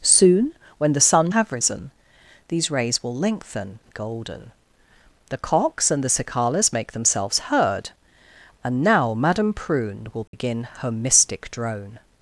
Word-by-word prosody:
Soon, 195 - +6 0.2
when 150 0 +1
the 145 - -2
sun 165 +3 +6
have 220 +1 0
risen, 120 -2 -2 0.6
these 165 -1 -2
rays 120 -4 -1
will 120 0 -8
lengthen 110 - -6
golden. 115 +1 -12 0.8
The - - -7
cocks 320 - 0
and 150 -3 -1
the 130 - -4
cicalas 125 - +1
make 115 -3 -6
themselves 105 -3 +1
heard, - - 0 0.7
and 125 +2 -3
now 180 - +3
Madame 180 - 0
Prune 110 - -6
will 115 -1 -8
begin 120 +1 -8
her 125 - -5
mystic 115 +3 +3
drone. 110 -2 -9
125 Hz, 140 wpm, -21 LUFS, 115-170 Hz, 0.8 s, Soon